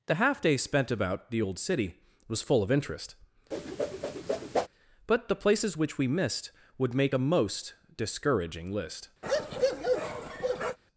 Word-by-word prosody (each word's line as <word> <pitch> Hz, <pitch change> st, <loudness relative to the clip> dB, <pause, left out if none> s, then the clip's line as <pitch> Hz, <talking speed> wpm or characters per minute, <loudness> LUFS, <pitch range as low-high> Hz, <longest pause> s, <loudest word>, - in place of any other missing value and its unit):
The -, -, +4 dB
half 275 Hz, +4 st, +4 dB
day 155 Hz, -6 st, +5 dB
spent 135 Hz, 0 st, +2 dB
about 100 Hz, -4 st, -1 dB
the 115 Hz, -2 st, 0 dB
old 95 Hz, -5 st, -1 dB
city -, -, -1 dB, 0.3 s
was 110 Hz, -1 st, -1 dB
full -, -, +4 dB
of 95 Hz, -, -2 dB
interest; 140 Hz, +1 st, 0 dB, 1.9 s
but 235 Hz, +1 st, +3 dB
the 195 Hz, -, +1 dB
places 205 Hz, -4 st, +3 dB
which 155 Hz, -1 st, 0 dB
we 135 Hz, -4 st, +2 dB
missed 140 Hz, -, 0 dB, 0.3 s
would 130 Hz, -2 st, +1 dB
make 135 Hz, +1 st, +3 dB
a 135 Hz, -, +4 dB
most 130 Hz, -, +1 dB, 0.2 s
discouraging 85 Hz, +2 st, -1 dB
list. 105 Hz, 0 st, -5 dB
135 Hz, 130 wpm, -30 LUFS, 105-165 Hz, 1.9 s, day